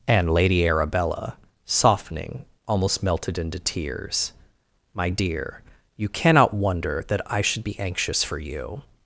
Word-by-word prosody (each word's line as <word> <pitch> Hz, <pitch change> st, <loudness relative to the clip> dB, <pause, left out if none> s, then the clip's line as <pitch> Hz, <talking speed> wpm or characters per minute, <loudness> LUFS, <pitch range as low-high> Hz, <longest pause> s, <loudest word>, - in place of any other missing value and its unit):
And 100 Hz, -8 st, +4 dB
Lady 90 Hz, +1 st, +4 dB
Arabella, 80 Hz, -2 st, 0 dB, 0.3 s
softening, -, -, +1 dB, 0.2 s
almost 95 Hz, -2 st, +1 dB
melted 90 Hz, -1 st, -2 dB
into 85 Hz, +1 st, -5 dB
tears. 85 Hz, -, -2 dB, 0.6 s
"My 90 Hz, 0 st, -2 dB
dear, 90 Hz, -3 st, -4 dB, 0.4 s
you 105 Hz, -1 st, -3 dB
cannot 145 Hz, -, +6 dB
wonder 100 Hz, -5 st, -2 dB
that -, -, -1 dB
I 105 Hz, -, -1 dB
should 110 Hz, +2 st, +1 dB
be 105 Hz, -1 st, -7 dB
anxious 95 Hz, -3 st, 0 dB
for -, -, -5 dB
you." -, -, -9 dB
95 Hz, 135 wpm, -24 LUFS, 85-105 Hz, 0.6 s, cannot